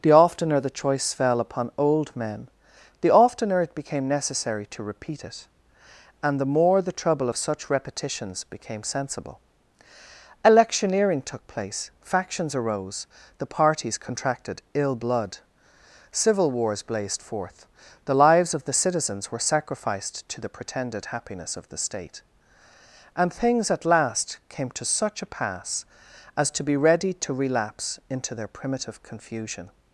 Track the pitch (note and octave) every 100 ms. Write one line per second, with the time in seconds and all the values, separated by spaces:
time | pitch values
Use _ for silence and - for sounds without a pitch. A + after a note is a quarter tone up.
0 | D#3+ D3+ E3+ - E3 C#3+ C3 - C#3 C3+
1 | - - B2+ A#2+ A2+ - A#2+ - D3 D#3
2 | D3 B2 A2 G#2+ B2 _ _ - - _
3 | E3+ G3+ A#3+ - G#3 F#3 E3 - C#3 D3
4 | C3+ C#3+ - B2+ B2+ G#2+ G#2 - G#2 G#2
5 | - D3+ - - - _ _ _ - -
6 | - _ D3 C#3 C3+ D3 E3+ G3 F3+ -
7 | E3+ D3+ B2+ A#2 - D3+ - C#3 - -
8 | C#3 - G#2 F#2 - G#2 - G#2+ - C#3
9 | C#3 - - - _ _ _ _ - -
10 | - - - - A3 A3 A3 - G3 F#3+
11 | G3+ D3 - - - - G2 - - _
12 | - F#3 F#3 - D#3+ C3+ A2+ G#2 F#2+ -
13 | - - - _ C3+ - D#3 D#3 A#2 -
14 | - B2 C3+ A#2+ - F#2+ _ D3 C#3+ A#2+
15 | A#2 B2 G2+ - _ _ _ _ - -
16 | - - A3 G3+ D#3+ B2 A2+ G#2 - A2
17 | G2+ - - A2 F2+ - - _ - -
18 | - C3+ D3 E3 F3 D#3 - C3 F#3 F3+
19 | - G2+ - A#2 - D#3 - C#3+ B2 G2
20 | - - - - A2+ - - C3+ B2 G#2+
21 | - A#2 - F#2 E2 - - - - G2+
22 | D#2+ - _ _ _ _ - - - -
23 | - - F3+ - A#3+ A#3+ G#3 F#3 E3 E3+
24 | C3 - - - _ - C3 - - -
25 | G#3+ - F#3+ - A2 F2+ - - - -
26 | - - - - C#3+ - D3 C#3+ D#3 E3+
27 | F#3+ F3+ - C3 C3+ B2 G#2+ - - -
28 | _ C3 - A2+ G#2 - C#3 C3 - -
29 | - A2 - A2+ A2 - F2+ _ _